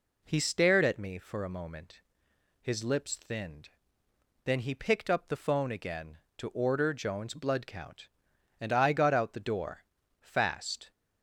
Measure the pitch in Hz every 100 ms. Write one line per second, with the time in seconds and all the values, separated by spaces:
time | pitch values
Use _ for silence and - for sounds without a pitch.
0 | _ _ _ 156 - - 175 190 143 110
1 | 98 90 - 107 95 90 85 78 85 -
2 | _ _ _ _ _ _ - 110 113 143
3 | - - - 113 92 76 - _ _ _
4 | _ _ _ _ - 131 113 135 - 220
5 | - 175 _ 143 - 143 135 107 90 82
6 | 80 78 _ - 117 - 123 135 151 143
7 | 104 98 113 - 139 131 - - 80 -
8 | - _ _ _ _ _ 110 120 139 151
9 | 147 131 113 117 107 104 80 - _ _
10 | _ _ - - 104 - - - - _
11 | _ _